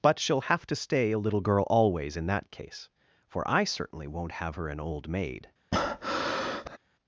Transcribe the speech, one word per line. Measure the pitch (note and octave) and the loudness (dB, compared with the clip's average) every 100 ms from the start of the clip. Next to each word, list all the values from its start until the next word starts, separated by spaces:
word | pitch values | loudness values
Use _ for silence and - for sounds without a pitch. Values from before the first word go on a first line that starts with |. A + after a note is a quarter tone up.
But | D3 D#3 | 4 4
she'll | - C3+ | 0 0
have | - E3+ - | 2 0 0
to | |
stay | D3 - C#3+ A2 | -6 0 2 4
a | A2 | 2
little | G#2+ G#2 | 2 2
girl | G2 G2+ - | 4 4 6
always | A2+ A2 E2+ D2 E2 | 6 6 4 -4 -4
in | E2 | 0
that | G2 - | -2 -4
case, | - - - - _ _ _ _ | -16 -14 -16 -18 _ _ _ _
for | F#2 - | -6 0
I | B2+ | 0
certainly | G#2 - - D#2 D2 | 0 -4 -8 -8 -8
won't | D#2+ E2+ | -6 -6
have | - E2 | -6 -6
her | D#2+ D#2 | -6 -6
an | D2 | -6
old | D2+ D2+ D2+ | -6 -6 -4
maid." | F2+ D#2 A#1+ - _ _ - - - - - - - - - - - _ _ | -4 -4 -8 -14 _ _ -2 -2 -6 -6 -4 -4 -4 -6 -8 -12 -20 _ _